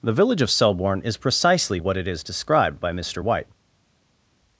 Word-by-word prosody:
The 115 - -1
village 220 - +2
of - - +2
Selborne 95 -1 +2
is 115 -3 -4
precisely 140 - +2
what 95 +2 -3
it 95 - -5
is 85 -4 -5
described - - 0
by 90 -1 -4
Mister 90 -1 -7
White. - - -2
95 Hz, 170 wpm, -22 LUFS, 90-120 Hz, -, village